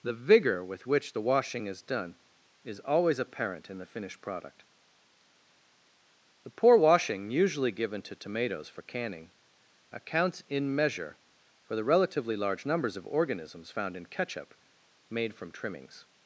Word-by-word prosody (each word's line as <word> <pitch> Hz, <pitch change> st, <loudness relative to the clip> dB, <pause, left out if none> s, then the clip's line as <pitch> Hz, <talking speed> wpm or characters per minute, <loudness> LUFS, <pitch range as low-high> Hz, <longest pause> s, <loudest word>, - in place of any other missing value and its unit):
The 120 Hz, -, -3 dB
vigor 120 Hz, -, +5 dB
with 95 Hz, +5 st, -11 dB
which 145 Hz, +1 st, +1 dB
the -, -, -3 dB
washing 125 Hz, -2 st, 0 dB
is 95 Hz, 0 st, -9 dB
done 85 Hz, -2 st, -5 dB, 0.5 s
is 105 Hz, -2 st, -11 dB
always 155 Hz, -1 st, +2 dB
apparent 125 Hz, -, -5 dB
in 95 Hz, -1 st, -11 dB
the 90 Hz, -, -15 dB
finished -, -, -10 dB
product. -, -, -10 dB, 1.8 s
The -, -, -15 dB
poor 235 Hz, +1 st, +8 dB
washing 155 Hz, -, +5 dB
usually 145 Hz, -5 st, +2 dB
given 105 Hz, -1 st, -5 dB
to -, -, -12 dB
tomatoes 115 Hz, +5 st, -4 dB
for -, -, -15 dB
canning, 100 Hz, -10 st, -8 dB, 0.6 s
accounts 170 Hz, +2 st, -1 dB
in 140 Hz, -1 st, -1 dB
measure 150 Hz, -3 st, -1 dB, 0.5 s
for 110 Hz, -, -6 dB
the 110 Hz, -, -2 dB
relatively 150 Hz, -10 st, +3 dB
large 100 Hz, -1 st, -3 dB
numbers 160 Hz, +3 st, -1 dB
of -, -, -12 dB
organisms 85 Hz, -, -3 dB
found 95 Hz, -4 st, -5 dB
in 85 Hz, -, -14 dB
ketchup -, -, -6 dB, 0.6 s
made 115 Hz, -1 st, -3 dB
from 90 Hz, -6 st, -13 dB
trimmings. 65 Hz, -4 st, -11 dB
120 Hz, 150 wpm, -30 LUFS, 100-150 Hz, 1.8 s, poor